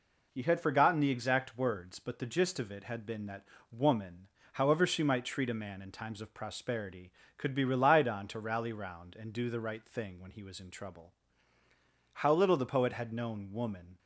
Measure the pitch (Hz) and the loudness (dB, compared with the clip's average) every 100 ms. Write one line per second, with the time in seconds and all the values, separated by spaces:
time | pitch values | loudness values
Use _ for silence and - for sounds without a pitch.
0 | _ _ _ 135 127 170 151 139 156 160 | _ _ _ -4 0 2 4 6 6 6
1 | 139 123 131 131 131 117 127 101 92 - | 2 2 2 2 0 -2 0 0 -8 -10
2 | - - 120 160 180 - 107 101 - 117 | -10 -6 -4 0 0 0 -6 -8 -8 -8
3 | 104 110 101 98 _ - _ 117 147 117 | -6 -6 -6 -10 _ -20 _ 0 2 2
4 | 95 87 95 _ - - 139 156 180 - | -2 -14 -20 _ -12 0 4 4 4 2
5 | 151 127 123 - 123 113 104 95 95 - | 2 2 0 -2 -2 -2 -6 -10 -12 -10
6 | 110 104 107 - 107 - - 117 101 90 | -10 -8 -12 -8 -10 -8 -4 -4 -4 -10
7 | 90 _ - - 143 135 131 131 131 156 | -18 _ -20 -6 -2 0 2 4 8 8
8 | 120 101 101 113 110 113 117 107 95 85 | 6 -2 -6 -8 -4 -2 -2 -6 -8 -10
9 | 87 95 110 110 120 117 110 110 - - | -14 -14 -8 -4 -2 -2 -4 -6 -8 -8
10 | 101 90 92 107 95 92 92 - 98 85 | -8 -10 -14 -14 -14 -12 -14 -12 -12 -14
11 | 82 _ _ _ _ _ _ _ _ _ | -20 _ _ _ _ _ _ _ _ _
12 | _ - 147 156 196 165 123 135 123 120 | _ 0 4 6 6 4 4 2 2 -2
13 | 117 113 117 107 98 104 120 95 87 92 | -6 -4 -4 -6 -8 -4 -4 -6 -14 -20